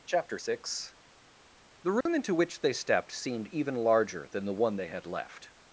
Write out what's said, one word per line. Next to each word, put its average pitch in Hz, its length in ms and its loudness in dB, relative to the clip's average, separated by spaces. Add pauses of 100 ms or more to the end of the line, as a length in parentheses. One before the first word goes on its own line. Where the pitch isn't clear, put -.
CHAPTER 156 320 -2
SIX - 580 -6 (880)
The 180 80 0
room 269 240 2
into 240 180 0
which 170 280 2
they 143 100 4
stepped 107 400 2
seemed 113 380 -6
even 139 260 -2
larger 110 540 4
than 98 160 -4
the 101 80 -2
one 107 240 2
they 92 100 -4
had 87 180 -8
left. - 460 -10 (220)